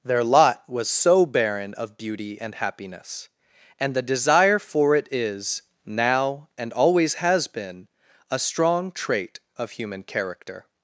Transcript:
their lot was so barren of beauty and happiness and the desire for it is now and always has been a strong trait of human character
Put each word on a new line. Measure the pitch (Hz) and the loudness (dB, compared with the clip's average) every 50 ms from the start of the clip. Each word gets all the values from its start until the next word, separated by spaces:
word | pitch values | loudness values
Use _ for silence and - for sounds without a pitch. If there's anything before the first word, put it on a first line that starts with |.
| _ | _
their | 123 123 120 117 | 0 0 0 2
lot | 117 127 151 156 135 107 - _ | 6 6 8 8 6 4 0 _
was | - 123 120 113 - | -8 -6 -4 -4 -2
so | - - - 175 180 190 180 | -4 0 4 4 6 6 4
barren | 147 120 131 113 107 104 101 101 101 - | 4 2 0 0 0 -2 -4 -6 -8 -8
of | - 117 107 107 | -10 -10 -10 _
beauty | - 113 110 107 101 104 104 101 101 | -10 -8 -8 -6 -6 -8 -10 -10 -10
and | 113 110 104 | -10 -12 -8
happiness | - 113 101 - - 98 95 90 85 - - - - - _ _ _ _ _ _ _ _ _ _ | -6 -8 -8 -6 -10 -14 -14 -14 -16 -16 -16 -16 -16 -16 _ _ _ _ _ _ _ _ _ _
and | _ 139 139 127 | _ -6 -2 -2
the | 131 | -4
desire | 123 123 135 127 123 147 151 170 190 196 208 | -2 -2 -4 0 2 4 6 6 6 4 4
for | 202 - - - 151 147 143 147 | 0 -2 -2 0 2 4 4 4
it | 151 147 - | 2 0 -2
is | 135 123 117 107 101 101 101 - - - _ _ _ _ _ | -4 -4 -2 -4 -4 -6 -8 -8 -10 -10 _ _ _ _ _
now | 110 107 110 117 120 127 131 135 139 139 143 151 _ _ | -8 -2 0 2 2 2 2 0 -2 -4 -8 -14 _ _
and | - 120 117 | -10 -10 -6
always | - 120 131 170 180 175 165 151 - | 0 2 4 4 4 4 2 0 -2
has | - 170 175 185 180 147 | -2 0 0 0 0 -2
been | - - 113 101 92 90 90 92 _ _ _ _ _ _ _ _ _ | -4 -8 -10 -10 -10 -12 -14 -18 _ _ _ _ _ _ _ _ _
a | 131 | -6
strong | 131 - - - - 160 165 175 175 185 185 | -6 -6 -6 -2 0 0 2 0 0 -4 -6
trait | _ - - - 123 104 92 - _ - _ _ _ | _ -10 -4 -2 -2 -2 -4 -8 _ -20 _ _ _
of | - 120 110 | -10 -10 -10
human | - - 117 104 98 95 98 | -8 -10 -8 -8 -8 -12 -12
character | - - 110 98 92 87 _ - - 95 95 _ _ _ _ | -6 -4 -4 -4 -4 -8 _ -14 -16 -16 -16 _ _ _ _